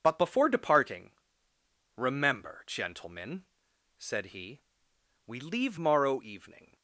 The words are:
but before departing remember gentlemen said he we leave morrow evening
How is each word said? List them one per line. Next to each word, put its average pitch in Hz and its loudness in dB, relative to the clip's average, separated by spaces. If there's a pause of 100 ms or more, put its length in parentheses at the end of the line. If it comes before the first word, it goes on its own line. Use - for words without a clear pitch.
but 160 4
before 262 4
departing 135 2 (840)
remember 127 -2
gentlemen 90 -8 (520)
said 104 -6
he 98 -14 (640)
we 117 -10
leave 196 -4
morrow 143 4
evening 101 -20